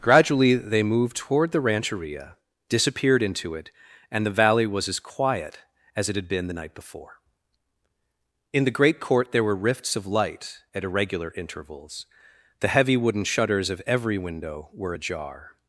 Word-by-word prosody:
Gradually 140 -5 +7
they 110 -3 0
moved 115 +2 0
toward 150 +8 +1
the 165 - +1
rancheria, 105 - -3 0.3
disappeared 130 +2 +3
into 90 -5 -3
it, 80 -1 -11 0.4
and 110 -1 -2
the 105 0 -3
valley 110 +1 +6
was 100 -2 -2
as 95 - -2
quiet 135 -1 -3 0.4
as 105 -1 -1
it 105 - -4
had 95 -4 -5
been 90 -1 -3
the 90 - -7
night 85 -3 -11
before. - - -17 1.3
In 140 - +3
the 130 -3 0
great 145 +2 +5
court 125 -2 +1
there 115 - +3
were 105 -1 +1
rifts 120 +5 -1
of 110 -3 -6
light 105 +1 -3 0.2
at 100 - -5
irregular 95 -3 -3
intervals; - - -12 0.5
the - - +1
heavy 135 -1 +4
wooden 115 -4 0
shutters 100 -1 +1
of 95 -1 -7
every 115 -5 0
window 80 -4 -10
were 95 -4 -7
ajar. 85 - -8
110 Hz, 165 wpm, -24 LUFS, 95-125 Hz, 1.3 s, Gradually